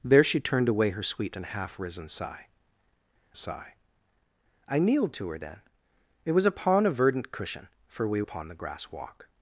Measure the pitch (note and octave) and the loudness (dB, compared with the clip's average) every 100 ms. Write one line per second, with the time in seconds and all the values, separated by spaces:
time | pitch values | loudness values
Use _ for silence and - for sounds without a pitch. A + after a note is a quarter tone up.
0 | B2 C#3 D3+ D3+ - C3 A#2+ G#2+ G#2+ G2 | 8 8 8 2 0 2 2 4 2 0
1 | F#2+ - G2+ F#2+ F2 G#2 F#2 - F2+ E2+ | -6 -4 -6 -6 -10 -8 -8 -8 -8 -8
2 | D#2 - F2 - - _ _ _ _ _ | -6 -6 -6 -10 -20 _ _ _ _ _
3 | _ _ _ - - - - _ _ _ | _ _ _ -10 -8 -8 -14 _ _ _
4 | _ _ _ _ _ _ - C#3 F#3+ D4 | _ _ _ _ _ _ -4 0 2 2
5 | F#3+ - F#2+ D#2+ D2+ - _ _ _ _ | 0 -4 -8 -8 -10 -14 _ _ _ _
6 | _ _ - E3+ G3 - G3 F#3+ G#3+ B2 | _ _ 0 2 2 0 2 4 2 4
7 | C3 C3 - - G2 - - _ _ - | 2 2 -8 -8 -8 -10 -16 _ _ -4
8 | A2 G#2 G#2 E2 D#2+ E2+ D#2 D2+ - D2+ | -2 0 -2 -8 -12 -10 -10 -10 -12 -12
9 | B1+ _ - _ | -14 _ -20 _